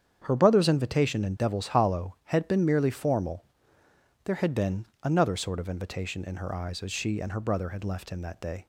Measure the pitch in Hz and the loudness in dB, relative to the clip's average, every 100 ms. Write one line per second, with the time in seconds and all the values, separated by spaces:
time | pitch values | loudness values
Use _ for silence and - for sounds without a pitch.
0 | _ _ - 131 196 220 165 147 123 147 | _ _ -4 6 8 8 4 2 2 2
1 | 139 110 98 98 117 101 - 127 107 90 | 2 0 -2 0 -2 -2 2 4 4 2
2 | 90 - - 160 160 190 165 151 139 - | -6 -12 -2 -2 2 2 4 4 2 0
3 | 147 123 87 82 _ _ _ _ _ _ | 0 0 -2 -6 _ _ _ _ _ _
4 | _ _ - 185 180 120 98 95 113 _ | _ _ -6 -2 0 0 0 -2 -8 _
5 | 139 170 147 92 - 87 90 90 92 - | 0 2 2 0 -4 -4 -4 -6 -6 -6
6 | 92 95 90 92 92 92 87 90 98 - | -6 -6 -8 -8 -6 -6 -6 -6 -8 -4
7 | 110 104 92 107 113 98 87 98 98 92 | -4 -4 -4 -4 -2 -2 -2 -6 -6 -6
8 | - 90 87 82 85 85 | -8 -10 -10 -8 -10 -8